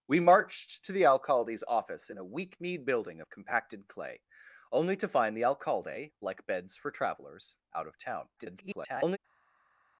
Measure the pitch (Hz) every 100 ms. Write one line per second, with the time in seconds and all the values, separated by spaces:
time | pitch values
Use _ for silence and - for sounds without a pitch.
0 | - 160 175 196 - - - - - 190
1 | 156 135 - 131 113 110 - 113 101 80
2 | - 104 92 131 185 - 175 175 127 123
3 | 92 80 78 - 95 117 - 107 98 -
4 | 71 57 _ - - - _ 135 175 196
5 | 202 135 110 110 123 143 165 110 82 82
6 | 151 _ 98 95 - 92 92 - 147 -
7 | 113 76 71 78 - _ _ 82 78 -
8 | - 101 - _ 110 180 190 - - 131
9 | 160 190 _ _ _ _ _ _ _